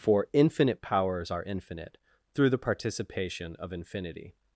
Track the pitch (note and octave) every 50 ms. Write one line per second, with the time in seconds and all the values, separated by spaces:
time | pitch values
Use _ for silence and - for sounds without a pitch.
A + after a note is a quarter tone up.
0 | - A2+ G#2 G2+ G2+ _ - D3 D3 D#3+ - - D3+ B2 G#2 _ - - G#2 F#2+
1 | F#2+ F#2+ F#2 F2 E2+ - F#2 F2 E2 F2+ G2+ F#2 - _ F2 E2 E2 - _ _
2 | _ _ _ _ _ _ _ - C#3 C3 B2+ B2 - A#2+ G2+ - - A2+ - -
3 | F2 - - F#2+ F#2 F2 - - F2 E2+ E2+ - F2 F2 F#2 F2 E2+ - - G2+
4 | F#2 E2 D#2 - D#2 - _ _ _ _ _